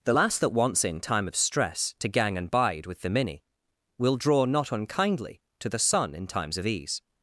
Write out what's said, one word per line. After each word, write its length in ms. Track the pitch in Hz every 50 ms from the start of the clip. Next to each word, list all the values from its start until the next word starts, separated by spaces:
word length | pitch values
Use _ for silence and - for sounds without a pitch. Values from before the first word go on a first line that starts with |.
| _
'The 100 | 127
lass 280 | 117 143 190 226 - -
that 120 | 160 127
wants 340 | 113 117 117 131 95 - -
in 160 | 95 80 80
time 260 | - - 117 107 98
of 80 | 87 -
stress 600 | - - - - 147 117 85 80 - - - - _
to 80 | -
gang 300 | 110 - 123 110 104 95
and 140 | 90 90 85
bide 360 | - 123 127 107 85 78 78
with 140 | 90 90 -
the 100 | - 90
minnie, 320 | 101 127 131 92 71 - _ _ _ _ _ _ _ _ _ _ _ -
will 180 | 123 127 135
draw 280 | 123 - 147 147 139 131
not 260 | 123 139 151 143 -
unkindly 720 | 127 107 107 - - - 190 208 196 135 101 80 - _ _ _ _ _
to 100 | - 113
the 100 | 117 110
son 360 | - - - 190 139 82 71
in 120 | 82 95
times 300 | - - 98 82 76 78
of 80 | 90 90
ease. 380 | 110 110 85 71 - - - _ _ _ _